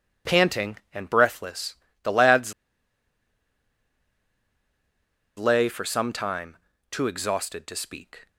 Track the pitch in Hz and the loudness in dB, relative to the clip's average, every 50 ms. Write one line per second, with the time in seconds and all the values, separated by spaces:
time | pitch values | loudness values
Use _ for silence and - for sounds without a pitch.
0 | _ _ _ _ _ - 175 175 185 175 - 117 104 104 107 - _ _ - 101 | _ _ _ _ _ 0 2 2 2 2 0 -4 -6 -6 -8 -14 _ _ -12 -12
1 | 95 90 - 113 120 120 - - 95 90 87 - - - - _ _ _ _ _ | -8 0 4 4 4 4 2 -8 -14 -12 -10 -10 -12 -12 -14 _ _ _ _ _
2 | _ 107 101 113 123 127 127 127 120 110 - _ _ _ _ _ _ _ _ _ | _ -2 4 6 6 6 6 4 2 -6 -16 _ _ _ _ _ _ _ _ _
3 | _ _ _ _ _ _ _ _ _ _ _ _ _ _ _ _ _ _ _ _ | _ _ _ _ _ _ _ _ _ _ _ _ _ _ _ _ _ _ _ _
4 | _ _ _ _ _ _ _ _ _ _ _ _ _ _ _ _ _ _ _ _ | _ _ _ _ _ _ _ _ _ _ _ _ _ _ _ _ _ _ _ _
5 | _ _ _ _ _ _ _ 104 104 120 120 120 120 117 - - 95 - - 120 | _ _ _ _ _ _ _ -2 2 4 4 4 4 2 -2 -6 -8 -4 -2 -2
6 | 113 120 117 - 110 101 95 87 85 82 80 _ _ _ _ _ _ _ - - | -2 -2 -4 -4 -4 -4 -4 -6 -8 -12 -18 _ _ _ _ _ _ _ -6 -4
7 | 139 113 90 87 92 104 98 95 - - - 85 - - 90 - - _ - 71 | -4 -4 -4 -4 -4 -4 -4 -4 -6 -8 -12 -14 -14 -12 -12 -12 -10 _ -14 -18
8 | - _ - - - _ _ | -18 _ -20 -20 -20 _ _